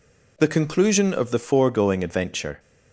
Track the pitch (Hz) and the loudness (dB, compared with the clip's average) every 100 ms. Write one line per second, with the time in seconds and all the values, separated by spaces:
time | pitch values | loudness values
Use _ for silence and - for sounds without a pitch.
0 | _ _ _ _ 151 160 151 - 208 196 | _ _ _ _ 0 2 -2 0 2 2
1 | 196 - 117 120 - 135 131 113 101 95 | 0 -2 -4 -4 0 2 2 2 0 0
2 | 87 92 90 - 76 71 _ _ _ | -2 -4 -4 -8 -10 -12 _ _ _